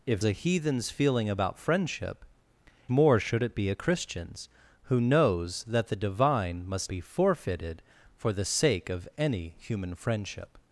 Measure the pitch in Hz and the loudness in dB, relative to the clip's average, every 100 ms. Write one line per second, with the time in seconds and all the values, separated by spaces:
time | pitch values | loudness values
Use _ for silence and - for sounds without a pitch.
0 | - 104 104 95 170 180 151 127 113 - | -2 0 0 0 0 0 0 -2 -4 0
1 | 143 123 104 98 92 - - 175 170 - | 2 2 0 0 -2 -2 0 0 0 -6
2 | 95 - - _ _ _ - _ - 127 | -8 -10 -16 _ _ _ -20 _ 0 4
3 | 151 113 - 117 117 - 98 104 - 175 | 6 6 4 -2 -2 -2 -2 0 0 -2
4 | - 90 85 - - _ _ _ - 127 | -4 -10 -10 -14 -18 _ _ _ -2 0
5 | 120 147 135 87 85 - 117 117 113 98 | 4 6 4 2 -4 -8 -2 -2 -2 -4
6 | 101 95 139 127 90 87 90 95 - 92 | -4 2 2 2 -2 -4 -6 -6 -4 -8
7 | - - 196 175 - 87 82 80 _ - | -6 2 2 2 -2 -4 -6 -10 _ -20
8 | - _ 117 98 95 - 156 95 - 90 | -20 _ -2 -2 -2 2 2 2 -2 -8
9 | 87 - 151 104 82 - - 110 90 87 | -8 -4 -2 -2 -8 -14 -6 -6 -4 -6
10 | - 110 98 - 87 - _ | -4 -4 -6 -12 -16 -18 _